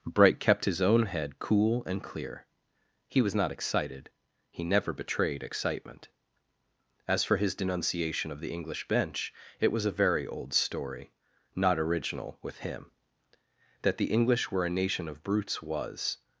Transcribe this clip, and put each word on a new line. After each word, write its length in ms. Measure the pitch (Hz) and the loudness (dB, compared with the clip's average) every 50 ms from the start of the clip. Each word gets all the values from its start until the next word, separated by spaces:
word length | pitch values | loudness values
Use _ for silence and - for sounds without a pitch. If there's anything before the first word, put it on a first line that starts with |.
| _ | _
Bright 340 | - - 104 101 95 - - | 0 6 8 8 8 8 4
kept 260 | - - 101 - - | 4 4 4 4 2
his 160 | 104 85 82 | -2 0 2
own 240 | 92 95 92 92 - | 4 4 6 4 4
head 320 | 95 90 82 73 71 - | 2 -2 -4 -4 -4 -6
cool 460 | _ - - 107 101 104 110 117 123 - | _ -2 2 2 4 4 2 0 -2 -2
and 160 | - 92 90 | -4 -6 -6
clear. 440 | - - - 82 71 64 60 - - _ _ _ _ _ _ _ _ _ _ _ _ | -6 -8 -8 -8 -8 -8 -8 -12 -16 _ _ _ _ _ _ _ _ _ _ _ _
He 140 | _ - 135 | _ 0 2
was 140 | 117 101 95 | 2 2 2
not 160 | 107 92 80 | 0 0 0
excited; 580 | - - - - - 98 73 69 65 67 67 - _ _ _ _ _ _ _ _ | -2 -6 -6 -2 -2 -2 -2 -2 -8 -12 -14 -18 _ _ _ _ _ _ _ _
he 140 | _ - 85 | _ -6 -2
never 300 | 85 95 101 - - 76 | 2 2 2 2 0 -6
betrayed 500 | 71 69 - - - 95 80 71 69 65 | -6 -6 -6 -2 0 0 0 -2 -4 -8
excitement. 640 | - - - - 82 80 - _ - - - - - _ _ _ _ _ _ _ _ _ _ _ _ _ _ _ _ _ _ _ | -8 -8 -4 -2 -2 -2 -2 _ -12 -16 -16 -20 -20 _ _ _ _ _ _ _ _ _ _ _ _ _ _ _ _ _ _ _
As 160 | - 95 95 - | -2 0 0 2
for 140 | - 104 | 2 2
his 160 | 95 101 95 - | 2 2 0 0
denunciation 800 | - 95 92 92 90 85 - - 85 82 80 80 - - 80 | -2 -2 -2 0 -2 -2 -2 -2 -2 -2 -2 -2 -4 -6 -6
of 80 | 73 71 | -6 -6
the 120 | 80 67 | -6 -6
English 360 | - 87 80 80 76 - - | -6 -6 -6 -6 -8 -10 -4
Bench, 440 | - 107 120 101 82 78 - - - _ - - - - _ | 0 2 2 2 0 -4 -8 -8 -8 _ -16 -20 -20 -4 _
it 120 | 113 110 | 0 2
was 140 | - 113 101 | 2 2 0
a 60 | 104 | -2
very 340 | 87 101 101 92 87 78 69 | 2 2 2 2 2 0 -2
old 280 | - - 76 67 67 - | -4 -6 -8 -8 -2 -2
story, 580 | - - - - 80 69 65 65 64 69 - _ _ _ _ _ _ _ _ _ | -2 -2 -2 -4 -6 -6 -6 -8 -10 -12 -16 _ _ _ _ _ _ _ _ _
not 220 | 92 95 92 90 | 0 2 2 2
original 640 | 80 80 80 85 82 - - - 67 52 57 - _ | 2 2 0 0 0 -2 -4 -8 -8 -8 -10 -12 _
with 180 | - 73 - - | -12 -12 -10 -8
him. 280 | - 90 67 50 50 - _ _ _ _ _ _ _ _ _ _ _ _ _ _ _ _ _ _ - | -8 -8 -8 -8 -12 -18 _ _ _ _ _ _ _ _ _ _ _ _ _ _ _ _ _ _ 0
That 140 | 98 92 | 0 2
the 140 | - 107 - | 2 0 2
English 380 | 104 117 117 117 123 120 - - | 4 4 4 4 4 2 0 -2
were 160 | 101 92 87 | 0 0 0
a 60 | 87 | 0
nation 360 | 87 92 95 95 - - 85 | 0 0 0 0 -2 -4 -4
of 160 | 78 73 71 _ | -6 -8 -8 _
brutes 380 | 98 101 107 101 - - - | 0 0 0 0 -2 -8 -8
was 560 | 80 78 78 76 62 55 53 - - - - _ _ _ _ _ | -6 -4 -4 -4 -4 -6 -8 -6 -6 -6 -6 _ _ _ _ _